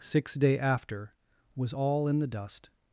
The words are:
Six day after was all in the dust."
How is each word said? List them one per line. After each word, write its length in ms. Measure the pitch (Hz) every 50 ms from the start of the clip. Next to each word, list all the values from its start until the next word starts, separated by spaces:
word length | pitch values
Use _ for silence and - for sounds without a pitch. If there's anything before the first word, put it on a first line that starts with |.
| -
Six 300 | - - 151 - - -
day 240 | 143 143 135 135
after 560 | 135 135 135 131 120 - - 110 101 104 107 _ _ _ _ _ _ _ _ _
was 180 | 131 127 117
all 360 | - 139 139 139 143 147 147
in 140 | 147 143 151
the 60 | 151
dust." 440 | 131 113 104 101 104 - - - _ _ _ _ _